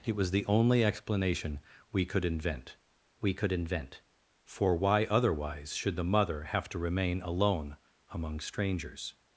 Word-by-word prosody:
It 110 - -1
was 95 -3 0
the 100 +1 +2
only 115 +3 +5
explanation 95 -8 0 0.3
we 95 -2 +2
could 95 0 -1
invent 80 -5 -3 0.4
we 100 -2 +1
could 100 -1 -1
invent, 85 -6 -4 0.4
for 95 -3 +1
why, 100 +4 +4
otherwise, 75 -10 0
should - - -1
the 90 - -2
mother 90 -5 +2
have 80 - -2
to - - -5
remain 90 +1 0
alone 85 -4 0 0.3
among 80 -2 -6
strangers? 95 -4 -4
90 Hz, 145 wpm, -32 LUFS, 80-100 Hz, 0.4 s, only